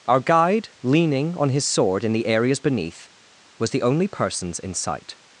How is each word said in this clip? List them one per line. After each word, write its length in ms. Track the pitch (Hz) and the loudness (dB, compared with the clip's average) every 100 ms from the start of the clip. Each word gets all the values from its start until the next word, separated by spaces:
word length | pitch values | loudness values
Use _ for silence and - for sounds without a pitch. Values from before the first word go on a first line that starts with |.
| - | 2
Our 120 | 131 | 2
guide 500 | 127 165 170 220 - - | 4 4 4 0 -4 -6
leaning 540 | 123 151 165 135 156 180 | 0 2 2 0 -2 -2
on 120 | 143 | 0
his 160 | 139 | 0
sword 380 | - - 110 95 | 0 0 2 0
in 80 | 110 | 0
the 140 | 110 | 0
areas 340 | 113 110 120 139 | 0 2 2 0
beneath 500 | 151 123 82 - - - - - - _ | 0 -2 -4 -10 -20 -20 -20 -20 -20 _
was 100 | 113 | -4
the 140 | 127 | 0
only 240 | 123 151 196 | 0 0 -2
persons 500 | - 101 - 90 82 | -2 -4 -4 -8 -8
in 140 | 95 | -8
sight. 420 | 87 - 69 - - _ - | -6 -6 -8 -10 -20 _ -20